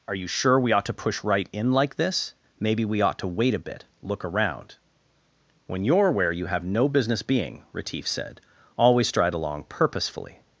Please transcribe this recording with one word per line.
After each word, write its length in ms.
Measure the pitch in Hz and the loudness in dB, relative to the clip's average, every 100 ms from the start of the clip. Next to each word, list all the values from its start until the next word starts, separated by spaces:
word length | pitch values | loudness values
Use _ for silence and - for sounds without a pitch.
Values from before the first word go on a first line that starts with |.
| - | -6
"Are 80 | |
you 120 | 101 90 | -6 -4
sure 320 | - 135 131 | 0 2 4
we 120 | 123 | 4
ought 140 | 104 | 2
to 80 | - | 0
push 300 | - 113 - | -4 -4 -4
right 240 | 104 101 - | 0 0 0
in 200 | 107 120 | -2 0
like 220 | 131 139 | 2 0
this? 380 | - 175 - - _ _ _ | -2 -2 -2 -6 _ _ _
Maybe 240 | 110 110 | -2 0
we 180 | 107 107 | 0 2
ought 180 | 98 - | 0 0
to 80 | 95 | -6
wait 260 | 87 127 | 0 0
a 60 | 101 | 0
bit, 260 | - - - _ | -6 -14 -16 _
look 240 | - 101 | -8 -6
around..." 520 | 90 95 101 62 - - _ _ _ _ _ _ _ _ - | -2 0 0 -2 -14 -20 _ _ _ _ _ _ _ _ -8
"When 180 | 95 | -2
you're 260 | 104 180 196 | 2 4 4
where 200 | 110 87 | 2 0
you 160 | 85 87 | 0 -2
have 160 | 90 | -4
no 260 | 87 107 143 | -2 2 2
business 320 | 139 110 110 | 2 2 -2
being," 440 | - 131 71 55 _ | 0 -2 -2 -8 _
Retief 360 | 90 - 78 - | -10 -8 -8 -6
said, 340 | - 52 - _ _ _ | -6 -8 -12 _ _ _
"always 340 | - 120 123 117 | 4 6 6 4
stride 260 | - 87 | 2 2
along 300 | 85 78 73 | 2 -4 -6
purposefully. 760 | - - 160 95 - - 90 - _ _ | -10 -2 0 0 -6 -8 -14 -18 _ _